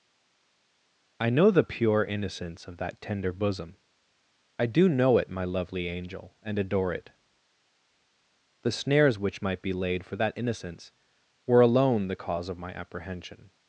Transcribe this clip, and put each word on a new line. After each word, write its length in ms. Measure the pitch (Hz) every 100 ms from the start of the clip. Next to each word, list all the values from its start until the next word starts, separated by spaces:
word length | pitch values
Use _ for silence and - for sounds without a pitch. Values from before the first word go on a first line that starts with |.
| _ _ _ _ _ _ _ _ _ _ _ _
I 80 | 117
know 220 | 127 202
the 120 | 175
pure 400 | 117 - 113 107
innocence 640 | 98 104 98 - 87 82 -
of 100 | 87
that 220 | 90 -
tender 300 | - 101 92
bosom, 460 | 90 104 95 82 98 _ _ _ _ _ _ _ -
I 80 | 120
do 220 | 127 185
know 280 | 131 131 110
it, 120 | -
my 160 | 92
lovely 420 | 92 92 90 92 87
angel, 480 | 87 90 92 92 _
and 160 | 107 104
adore 340 | 95 98 92
it. 180 | 85 - _ _ _ _ _ _ _ _ _ _ _ _ _ _ _
The 100 | 123
snares 440 | - - 143 147 101
which 260 | 98 -
might 200 | 98 92
be 100 | 95
laid 320 | 92 92 90
for 120 | - 101
that 200 | 110 -
innocence 540 | 120 110 87 82 - _ _ _ _ _ -
were 140 | 123
alone 480 | 120 120 135 113 92
the 80 | 95
cause 320 | - 85 90
of 100 | 87
my 140 | 90
apprehension. 760 | 90 87 90 85 90 - - 101 _